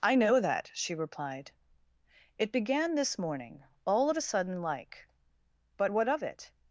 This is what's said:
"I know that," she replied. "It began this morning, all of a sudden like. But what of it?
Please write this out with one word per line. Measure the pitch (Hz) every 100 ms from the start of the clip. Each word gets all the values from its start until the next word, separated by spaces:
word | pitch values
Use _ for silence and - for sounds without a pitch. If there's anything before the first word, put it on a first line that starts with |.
"I | 202
know | 254 214 254
that," | 180 107 -
she | - -
replied. | 160 156 - 143 135 139 _ _ - _ _ _ - _ -
"It | 214
began | 254 214 285 339
this | 302 269 -
morning, | 170 139 117 143 - _
all | - 208 285
of | 320
a |
sudden | - 202 185 180
like. | 165 135 - - - _ _ _ _ _ _ -
But | 196
what | 208 226
of | 302
it? | 170 - - _ _